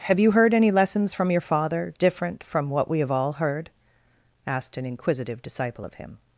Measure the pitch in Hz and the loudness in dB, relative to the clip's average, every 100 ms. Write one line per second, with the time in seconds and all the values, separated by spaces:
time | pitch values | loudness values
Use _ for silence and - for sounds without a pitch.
0 | - 185 220 214 226 226 220 190 190 208 | 2 4 6 6 4 6 4 4 2 0
1 | 202 - 185 175 - 151 156 170 175 - | -2 0 0 0 0 -2 0 -4 -6 0
2 | 185 175 175 - - 160 143 139 - 160 | 0 0 -8 -8 -4 -4 -2 -2 -2 -2
3 | 135 131 139 143 156 147 165 _ _ _ | 0 0 -2 -2 -4 -4 -10 _ _ _
4 | _ _ _ _ - 131 - - 131 120 | _ _ _ _ -8 -6 -6 -8 -8 -4
5 | - 131 123 117 - - 123 - 95 - | -2 -2 -6 -10 -10 -6 -6 -8 -14 -14
6 | 64 107 _ | -18 -18 _